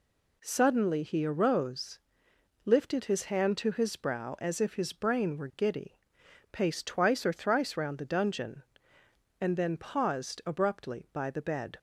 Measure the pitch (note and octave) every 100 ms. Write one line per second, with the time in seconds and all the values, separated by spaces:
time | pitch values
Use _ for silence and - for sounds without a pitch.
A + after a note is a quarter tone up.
0 | _ _ _ _ - - C4 B3 G3+ D#3
1 | D3+ E3 D3+ D3+ A3+ A3 B2+ C3 - -
2 | _ _ _ _ _ _ - B3+ - C4
3 | - F#3+ - G3 G3 G3+ A3 A3 A3+ -
4 | C#3+ A#2+ A#2 C#3+ F3 E3+ G#3+ - F3 -
5 | G#3+ B3 F#3+ D3 C3+ - G#3 - - _
6 | _ _ - - _ - F#3 - - -
7 | F#3 B3+ F3 E3 G#3 B3 C#4+ - D3+ C#3+
8 | C#3+ E3+ G3+ D#3+ A#2 C#3+ - _ _ _
9 | _ _ _ _ F3+ F3 E3+ E3 - C#4+
10 | A3+ C#3 B2+ - - E3 G3 G3 - A#2+
11 | - D3+ C3+ D3+ D#3+ D3 G#2+ -